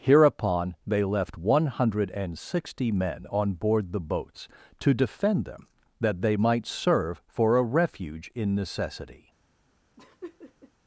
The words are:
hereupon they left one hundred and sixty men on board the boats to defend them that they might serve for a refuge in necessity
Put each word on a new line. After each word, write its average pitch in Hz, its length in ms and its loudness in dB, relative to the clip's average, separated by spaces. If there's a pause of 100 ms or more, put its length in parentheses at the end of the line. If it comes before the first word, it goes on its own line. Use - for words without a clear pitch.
hereupon 104 720 4 (120)
they 104 180 2
left 98 340 -2
one 131 300 2
hundred 107 460 0
and 90 260 -6
sixty - 520 -4
men 92 420 -2
on 101 220 0
board 107 360 0
the 98 80 -4
boats 80 480 -6 (320)
to 139 160 2
defend 131 500 0
them - 220 -14 (320)
that 104 220 -2
they 107 160 2
might 117 300 2
serve 92 600 -2
for 113 300 2
a 127 80 2
refuge 113 680 -4
in 101 220 -2
necessity 78 680 -6 (1600)